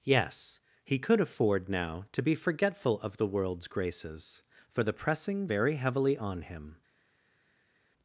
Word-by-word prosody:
Yes; - - +3 0.2
he 135 - +1
could 215 - +5
afford 100 - +1
now 90 -1 -3
to - - -1
be 160 0 +4
forgetful 180 - +1
of 110 -1 -7
the 110 - +2
world's 95 -3 -2
graces, 85 -4 -4 0.3
for - - 0
the - - 0
pressing 190 +6 -1
very 145 - +2
heavily 135 +1 +2
on 95 -6 -5
him. 80 -2 -14
110 Hz, 140 wpm, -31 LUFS, -, 0.3 s, could